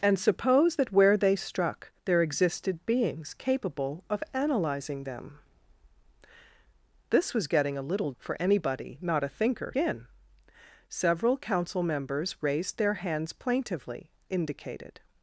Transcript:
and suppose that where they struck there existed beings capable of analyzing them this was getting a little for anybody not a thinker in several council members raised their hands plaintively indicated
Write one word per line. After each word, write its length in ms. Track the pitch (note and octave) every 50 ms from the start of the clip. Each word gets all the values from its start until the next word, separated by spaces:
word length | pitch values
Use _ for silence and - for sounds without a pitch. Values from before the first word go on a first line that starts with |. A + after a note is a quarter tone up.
and 180 | - G3+ G3 F#3
suppose 580 | - A3+ F#3+ - - B3+ B3+ C4+ E4 F4 -
that 160 | - C4 -
where 260 | G3 G3 G3 G3 G#3
they 180 | G3 G#3 F#3+ G3
struck 560 | F#3+ - - - - F3 D3+ A2 _ - - _ _ _
there 160 | - F3+ E3+
existed 640 | E3+ D#3 D3 - F3+ E3+ - - - G3 F3+ D#3+ _
beings 480 | - A#3 B3+ A#3+ D#3 B2 D#3+ D#3 - -
capable 720 | _ - C4+ C4 C4 - F3 - - C3+ C3+ D3 F3 _ _
of 140 | G#3 G#3 - - -
analyzing 720 | C4 C#4+ D4+ C#4+ G#3+ E3+ D3+ C#3 C#3+ C3+ - C#3+ C#3 C3+
them 360 | C3+ B2 A#2+ - C3+ C#3 C#3+ _ _ _ _ _ _ - _ - - _ _ _ - _ _ - _ - - - - _ _ _ _ _ _ _ _ _ _ _ _
this 240 | - D#4 F4 - -
was 140 | A#3 E3
getting 300 | - - D3+ C#3+ C#3+ C#3
a 40 | C#3
little 300 | C3+ C#3+ F3+ G#3 F3 D3 B2+
for 180 | _ - - - -
anybody 580 | E3+ F#3+ G3+ G3 - C#3 C3 - B2 B2 B2 C3+
not 220 | F3+ F3 E3 D3+ C#3
a 60 | C#3
thinker 460 | - - G#3+ B3 B3 - - - -
in 320 | C4 F4 C#4+ C#3 A2+ A#2+ - - _ _ _ _ _ _ - _ - - - - - _
several 500 | _ - - - E3+ E3+ E3+ A3 A#3+ C4
council 460 | C4+ - - G#3 F3+ F3 - - F#3 F3
members 520 | E3+ D#3 C#3+ C#3 B2+ C#3 C#3+ E3+ G3+ - _
raised 360 | - D3 C#3+ D3+ F#3 - -
their 180 | - G#3+ G3+ G#3
hands 380 | - F#3 F#3 D#3+ D#3 D#3+ D#3+ -
plaintively 760 | _ - B3+ A#3+ C4 B3 - F#3+ C#3+ - - A#2+ - - _ _ _ _ _
indicated 680 | F#3 F3+ E3 D3+ C#3+ - - C#3 B2 - - - _ - _ _ _ _